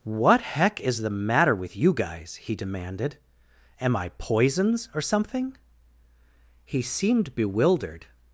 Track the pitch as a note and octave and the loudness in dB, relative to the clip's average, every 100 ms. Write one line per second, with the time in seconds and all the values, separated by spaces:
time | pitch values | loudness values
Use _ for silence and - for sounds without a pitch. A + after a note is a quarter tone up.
0 | A2 G#2+ B2+ A#3+ - C#3+ G3 - C3 A2 | -6 2 4 4 2 0 0 2 -4 -2
1 | A2 G2+ G#2 B2 E3 G2+ F#2 G2+ E3 C3 | -2 -2 0 4 4 2 -4 2 2 2
2 | F2 E2 D#2+ - - G#2+ G2 F#2+ F2+ F#2+ | -4 -6 -14 -14 -6 -6 -4 -6 -6 -4
3 | C3+ - _ _ _ _ _ _ B2+ G#2+ | -6 -6 _ _ _ _ _ _ 0 0
4 | F2+ - - A2 C3 D#3+ G3+ A#3 - D#3 | -2 -8 -2 2 4 2 0 0 -4 -6
5 | - G#3+ G#3+ C4 C4 C4 _ _ _ _ | -2 -2 -2 -4 -6 -10 _ _ _ _
6 | _ _ _ _ _ _ _ C#3 B2 - | _ _ _ _ _ _ _ -4 -4 -2
7 | G3+ A#3+ D#3+ - G#2 G2+ D3 F3 F2 E2 | 0 2 0 -2 0 2 2 2 -2 -12
8 | - _ _ | -20 _ _